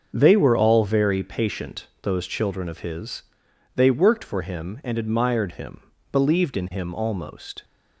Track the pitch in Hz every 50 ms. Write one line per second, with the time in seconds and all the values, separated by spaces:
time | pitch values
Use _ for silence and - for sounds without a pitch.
0 | _ _ - 120 131 165 202 214 160 131 117 104 110 110 113 117 107 98 110 107
1 | 107 101 98 95 95 - - - 113 104 - - - - - - - _ _ _
2 | - 101 95 92 87 - - - 110 101 90 95 90 85 82 - - 87 80 80
3 | 104 120 - - _ _ _ _ _ _ _ _ _ _ _ - 131 135 123 139
4 | 180 214 233 - - - - 95 85 92 90 82 80 90 107 135 - 127 117 117
5 | 110 110 110 117 120 123 123 117 104 92 - - 80 57 50 - _ _ _ _
6 | _ _ - 139 139 143 160 180 185 143 - 95 90 90 - 98 90 87 82 104
7 | 110 113 107 92 78 - - - - - - - _ _ _ _ _ _ _ _